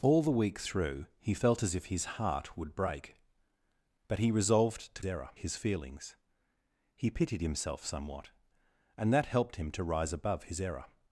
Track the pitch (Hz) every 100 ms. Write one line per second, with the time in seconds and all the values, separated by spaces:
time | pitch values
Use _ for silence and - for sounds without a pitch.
0 | 131 160 156 123 104 - - 98 78 69
1 | - _ - 98 120 120 101 87 - 90
2 | - - 107 69 - - 78 - 95 73
3 | - _ _ _ _ _ _ _ _ _
4 | _ 101 113 110 101 110 113 - - -
5 | 95 90 64 - 82 - 110 95 67 69
6 | - - _ _ _ _ _ _ _ _
7 | 113 - 165 95 82 73 - 71 - 73
8 | 71 69 - _ _ _ _ _ _ -
9 | 110 135 143 123 120 - 76 82 85 80
10 | 80 80 104 87 - 85 95 71 - _
11 | _